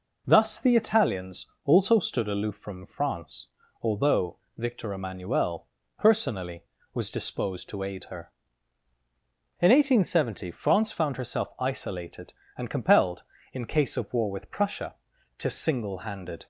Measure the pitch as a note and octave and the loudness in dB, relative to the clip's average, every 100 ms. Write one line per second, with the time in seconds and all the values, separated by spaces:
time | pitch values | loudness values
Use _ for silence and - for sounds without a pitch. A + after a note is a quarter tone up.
0 | _ _ - F3+ A3 - B3+ A#3+ A#3 A3 | _ _ 4 4 6 2 4 4 4 2
1 | D#3 F#2+ F#2 F#2 - _ - F3 F#3 A3+ | 2 0 -4 -10 -12 _ 4 4 6 2
2 | - - G#2 G2+ G#2+ - - F#2 F2+ - | 2 -2 0 0 -2 -4 -10 -10 -12 -4
3 | C#3+ F2 E2 - - _ _ _ A2+ G#2 | -4 -4 -8 -12 -12 _ _ _ -2 0
4 | C#3+ A2+ F2+ - _ - A#2 - G#2+ F#2+ | 2 2 0 -6 _ -6 -6 -4 -6 -6
5 | F#2+ F#2 F#2 C#3+ G2 E2+ _ _ _ _ | -6 -8 -4 -2 -2 -4 _ _ _ _
6 | G#3+ G#3+ C#3 G2+ F2 E2+ _ _ _ B2 | 2 2 -2 -4 -6 -8 _ _ _ -6
7 | G#2+ A#2 - - G#2 F#2 - G2+ G2 F#2+ | -4 -4 -4 -2 -4 -4 -8 -4 -4 -6
8 | - F2+ E2 _ _ _ _ _ _ _ | -8 -12 -12 _ _ _ _ _ _ _
9 | _ _ _ _ _ _ F3+ C#4 C#4+ B3 | _ _ _ _ _ _ 4 4 4 2
10 | F3 E3+ B2+ G#2 F#2 - D3 G3 A3 - | 4 2 0 -4 -8 -4 2 2 2 -2
11 | D3+ C3 A#2+ B2+ G2+ - B2+ C3+ A2+ F#2 | -2 -2 -4 -4 -4 -4 -4 -2 -4 -6
12 | F2 - - _ _ - B2 C3 - B2 | -8 -10 -14 _ _ -8 -4 -2 4 4
13 | F2+ F2 _ _ _ C3 A#2 D#3 C#3 - | 4 -4 _ _ _ -8 -2 0 0 -2
14 | A2 A#2+ G#2 G2 - - G3+ - E2 _ | -2 -2 -2 -4 -10 -2 -2 -2 -10 _
15 | _ _ _ _ C3+ - - C3 G#2+ F#2 | _ _ _ _ -2 2 0 0 -4 -6
16 | A2 G2 F2+ E2 | -6 -6 -6 -8